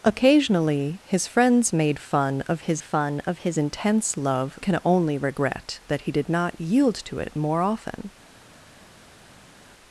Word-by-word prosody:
Occasionally 200 - +3
his 185 -3 0
friends 245 -1 +4
made 155 -4 +1
fun 135 -2 -1
of 170 -2 -2
his 165 -3 -2
fun 145 -3 -2
of 180 -1 -4
his 175 -3 -4
intense 210 +8 0
love 135 -1 -2
can 185 -5 -1
only 170 -5 +3
regret 135 0 -4
that 145 -2 -3
he 160 - -5
did 150 +3 -2
not 175 +2 -1
yield 230 +6 +2
to - - -9
it - - -8
more 155 +3 -1
often! 210 +1 -4
165 Hz, 145 wpm, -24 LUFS, 145-205 Hz, -, friends